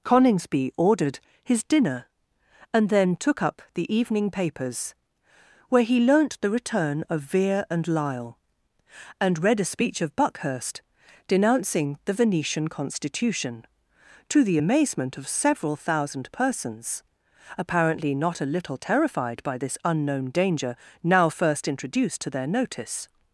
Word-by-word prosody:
Coningsby 200 - +4
ordered 165 - +3 0.2
his 240 -4 +1
dinner, 220 - +1 0.6
and 220 -3 +4
then 195 -4 +4
took 290 +6 0
up 150 -3 -1
the 175 +4 -3
evening 215 -3 +1
papers, 140 - -4 0.7
where 250 -1 +6
he 240 +1 +3
learnt 290 +1 +4
the 205 - +1
return 200 -10 -1
of 165 -3 -2
Vere 195 +7 +1
and 165 0 -2
Lyle; 135 -8 -3 0.8
and 180 -4 +1
read 215 +2 +4
a 195 - +1
speech 230 +6 -2
of 160 -3 -3
Buckhurst 140 - -2 0.5
denouncing 190 - +2
the 200 - 0
Venetian 165 - +1
Constitution, 145 - -4 0.6
to 295 -2 +6
the 185 -8 +1
amazement 155 - +1
of 140 0 -12
several 220 - +1
thousand 145 -4 -3
persons, 130 - -3 0.5
apparently 160 -4 +1
not 170 +4 -1
a 150 - -2
little 140 -3 -4
terrified 195 - -1
by 140 -3 -4
this 135 0 -4
unknown 145 -6 -1
danger, 150 -7 0 0.3
now 175 -1 +6
first 155 -1 0
introduced 195 - -2
to 150 - -4
their 130 -1 -4
notice. 240 +6 -3
170 Hz, 135 wpm, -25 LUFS, 145-220 Hz, 0.8 s, where